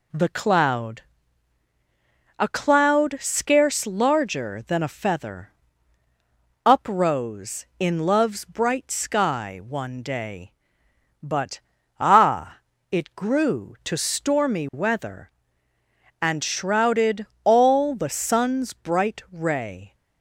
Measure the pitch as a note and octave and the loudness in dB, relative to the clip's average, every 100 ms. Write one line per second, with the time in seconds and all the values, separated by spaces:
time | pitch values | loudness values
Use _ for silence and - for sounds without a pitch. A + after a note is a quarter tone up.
0 | _ D3+ E3+ - A3 F3+ D3 A#2+ A2+ A#2 | _ -2 -2 -2 2 4 4 0 -6 -12
1 | _ _ _ _ _ _ _ _ _ _ | _ _ _ _ _ _ _ _ _ _
2 | _ _ _ - G#3 - - C#4+ C#4+ D4 | _ _ _ -6 -4 -2 2 4 6 4
3 | D4 C#4 - - - D4 D4 - A3 F#3+ | 2 -4 -6 -6 4 4 4 0 -6 0
4 | B3+ D#4 B3 C#3 A2+ G2+ A#2 E3+ D3+ - | 2 2 0 -4 -6 -8 -4 -2 -2 -2
5 | G#3 E3 A2 F#2+ G#2 _ _ _ _ _ | -2 -2 -6 -12 -16 _ _ _ _ _
6 | _ _ _ _ _ _ A3+ C4 - F#3 | _ _ _ _ _ _ 4 4 2 0
7 | F3 C#3 A#2 G#2 G2 - - _ F3+ E3+ | 2 0 -4 -10 -12 -12 -14 _ -2 0
8 | D#3+ G#3 A3+ G3+ - G3 A#3 C4 - - | 2 2 2 -2 -12 -2 -2 -2 -6 -8
9 | - G#3+ F#3 B2+ G#2 F#2+ G#2+ C#3 B2+ B2+ | -2 0 0 -2 -8 -12 -8 -8 -6 -8
10 | A#2+ C3 A2 F#2+ F2+ _ _ _ _ _ | -6 -6 -6 -10 -16 _ _ _ _ _
11 | _ _ D3 D3 C3 - _ _ _ _ | _ _ -4 -4 -4 -10 _ _ _ _
12 | D3+ G#3 F3+ G2+ D2+ - _ _ _ F3+ | 6 6 6 2 -8 -20 _ _ _ -4
13 | D#3+ - G3+ C#4 D#4 C#3 G2 - - D#3+ | -4 -8 -2 0 0 -2 -8 -14 -8 -4
14 | - - - C#4+ C#4+ F#3+ C#3+ C3 G#3 A3+ | -4 -4 0 0 0 -2 -6 -4 -2 -2
15 | G#2 F#2 - _ _ _ _ _ _ _ | -6 -14 -20 _ _ _ _ _ _ _
16 | _ _ E3 D#3 - - F#3 G#3+ A#3 A3+ | _ _ -2 -2 -4 -6 0 2 2 2
17 | A3 G#3 G#3+ _ - A#3 B3+ C4+ D4 A#3+ | 0 -2 -10 _ 4 6 6 4 0 -2
18 | D3 - - A3+ B3 C4 B3 - D#3+ F3 | -6 -4 0 0 0 -2 -6 -10 -2 0
19 | G#3 - - F3 E3 C#3+ A2 F2+ G2+ _ | 0 -4 -18 -6 -2 -2 -4 -12 -18 _
20 | _ _ | _ _